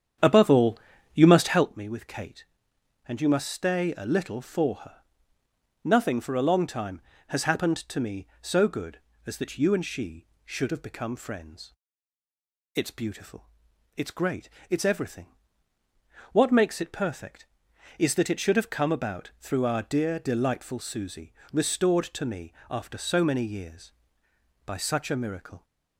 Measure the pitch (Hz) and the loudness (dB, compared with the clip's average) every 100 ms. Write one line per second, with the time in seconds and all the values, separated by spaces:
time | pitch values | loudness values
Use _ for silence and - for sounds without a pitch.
0 | _ _ 160 214 208 135 117 - - - | _ _ 6 6 8 6 6 0 -18 -20
1 | _ - 160 170 - 180 151 110 104 113 | _ 6 8 8 6 2 0 -2 -10 -10
2 | - - 87 - - _ _ _ _ _ | -10 -12 -12 -16 -20 _ _ _ _ _
3 | - 117 147 143 - - 185 180 175 - | -10 0 2 2 0 -4 -2 0 -2 -4
4 | 101 185 - 110 - - 147 101 - - | -2 -2 -2 -10 -6 0 0 0 -12 -20
5 | _ _ _ _ _ _ _ _ 151 233 | _ _ _ _ _ _ _ _ 2 2
6 | 233 120 - 127 139 185 175 127 101 92 | 4 -2 -2 0 2 2 0 -4 -6 -10
7 | _ _ _ 139 - 160 170 160 - 151 | _ _ _ -4 -2 0 0 -2 -4 -4
8 | 117 98 - _ - 175 208 - 82 - | -4 -6 -12 _ -2 2 2 0 -8 -14
9 | _ _ - - 127 - 156 196 160 - | _ _ -14 -8 -8 0 2 2 -2 -6
10 | 95 82 _ _ - - 127 156 107 - | -8 -10 _ _ -14 -6 -4 -4 -8 -10
11 | 113 120 - 98 80 85 - _ _ _ | -8 -8 -10 -12 -12 -18 -20 _ _ _
12 | _ _ _ _ _ _ _ - 120 - | _ _ _ _ _ _ _ -6 -6 -6
13 | 110 - - - _ _ _ _ _ - | -8 -8 -18 -20 _ _ _ _ _ -10
14 | 143 - 180 131 - - - 175 196 202 | -10 -4 -4 -4 -12 -20 -4 0 0 -2
15 | 135 - 87 _ _ _ _ _ _ _ | -6 -10 -20 _ _ _ _ _ _ _
16 | _ - - 196 254 247 208 - 170 - | _ -20 0 4 6 4 4 -2 -10 -4
17 | 190 - 101 - - _ _ _ - - | -6 -6 -14 -18 -20 _ _ _ -20 -2
18 | 147 - 170 - - 196 - - 147 160 | 0 2 0 0 2 2 0 -2 0 0
19 | 113 90 - _ - 135 123 113 110 143 | -4 -8 -14 _ -4 0 2 0 0 0
20 | 160 165 147 117 131 120 - 123 - 113 | 0 -4 -2 0 0 -2 -6 -10 -8 -8
21 | 95 - 80 _ - 143 147 - 185 175 | -8 -10 -18 _ -4 -2 -2 0 2 2
22 | 165 - 135 95 82 - - 120 - - | 0 -6 -6 -6 -12 -20 -10 -10 -8 -10
23 | - 175 165 127 110 104 85 80 - _ | -2 2 2 0 -4 -6 -10 -16 -20 _
24 | _ _ _ _ _ _ - 95 - 151 | _ _ _ _ _ _ -12 -8 -4 -4
25 | - 139 113 95 - 95 _ _ _ | -2 -4 -4 -8 -14 -20 _ _ _